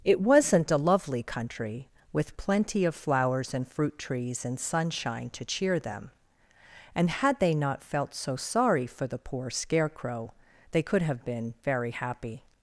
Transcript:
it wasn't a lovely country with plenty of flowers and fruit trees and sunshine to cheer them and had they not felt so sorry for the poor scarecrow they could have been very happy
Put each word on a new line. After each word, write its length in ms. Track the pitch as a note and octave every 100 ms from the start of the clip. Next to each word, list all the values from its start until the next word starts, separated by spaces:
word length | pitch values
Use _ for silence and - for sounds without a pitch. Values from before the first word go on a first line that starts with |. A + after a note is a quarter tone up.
it 160 | - F#3+
wasn't 520 | G3+ C#4+ D4 F3+ D#3
a 60 | D3+
lovely 440 | D#3 F#3+ D3+ B2
country 680 | A#2 B2+ A2+ - A2+ A#2 C3+ _ _
with 240 | D3+ D#3
plenty 500 | - - G3+ G#3+ G#3
of 100 | F3
flowers 580 | - - C3+ C3 C3 C3
and 140 | C3 B2+
fruit 300 | - D3+ -
trees 460 | - B2+ B2 A#2+
and 160 | B2 B2+
sunshine 720 | - E3 E3 - B2 A#2 A#2+
to 140 | -
cheer 340 | A#2+ - F#3+ F3
them 320 | A2+ G#2+ A#2 _ _ _ _ _ - - -
and 140 | - F3
had 300 | - C#4 C#4
they 140 | F3+
not 300 | D#3 C#3 C3+
felt 320 | - D3 C3+
so 200 | - -
sorry 520 | C3 - A3+ B3 D#3+ B2
for 200 | - C3
the 100 | B2+
poor 320 | - C3 B2
scarecrow 840 | - - D#3+ D#3 - B2+ A#2+ A2+ - _ - -
they 100 | E3
could 200 | D#3 G3+
have 220 | D#3+ A#2+
been 300 | - A#2 A2+ A2+
very 280 | - B2+ A#2+
happy 540 | - B2 B2 A#2 A2+ _ _